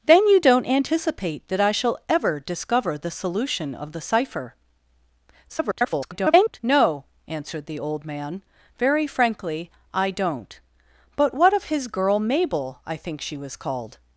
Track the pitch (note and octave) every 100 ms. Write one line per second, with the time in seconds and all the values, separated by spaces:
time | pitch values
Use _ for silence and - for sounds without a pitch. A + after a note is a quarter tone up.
0 | - E4+ G#4+ G4 C#4+ B3 - C4 C4+ D#4+
1 | - - F#3 D3+ _ F#3 G3+ G#3+ B3 -
2 | - E4 A3 D3+ - F3 - A#3+ A#3+ D3
3 | F3 - F3+ F#3 C#4 - C#3+ B2+ D3 D#3+
4 | - A3+ C4+ D#3 B2 _ _ _ _ _
5 | _ _ _ _ _ - A#3+ - A#3+ D3
6 | C3 F3+ G3 E4+ A4 - A#3 C#4+ G#3 C#3+
7 | - _ - D#3 C#3+ D#3+ D3 D3+ D3+ D3+
8 | D3+ C#3+ D3 F#3 _ _ _ _ B3+ D4+
9 | D4+ - A#3+ G#3+ F3+ D#3 F3 _ _ F#3
10 | G3 F#3+ F#3 C3 G2 - _ _ _ _
11 | _ - C#4+ C4+ F4+ G4+ - D4+ B3 F#3+
12 | F#3+ G#3 G#3+ B3 C#4 D#3 C3 C3 - D#3+
13 | - D3+ - D3 C#3 - E3 B2+ A#2 -
14 | _